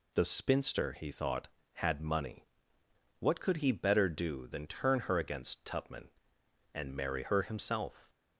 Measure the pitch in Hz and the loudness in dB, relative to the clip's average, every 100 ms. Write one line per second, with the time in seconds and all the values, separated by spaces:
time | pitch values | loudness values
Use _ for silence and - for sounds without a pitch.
0 | _ - 87 - - 135 135 - 71 67 | _ 2 2 2 4 4 4 0 -2 -4
1 | 76 - 71 64 - _ _ - 85 73 | -8 -4 -2 -2 -6 _ _ -2 0 0
2 | 78 78 67 50 _ _ _ _ _ _ | 0 0 -2 -10 _ _ _ _ _ _
3 | _ _ 110 175 - 170 139 104 98 104 | _ _ -2 0 -2 2 0 2 4 6
4 | 95 80 85 69 64 73 76 - 131 131 | 4 2 -2 -2 -6 -8 -8 -2 2 2
5 | - 90 80 69 64 - - 82 - 60 | 2 0 0 -4 -4 -6 -4 -6 -6 -14
6 | 52 _ _ _ _ _ _ - 71 67 | -14 _ _ _ _ _ _ -8 -6 -4
7 | 67 67 - 101 - 107 - 113 90 - | -4 -4 2 2 2 -4 -2 -2 -4 -8
8 | - _ _ | -20 _ _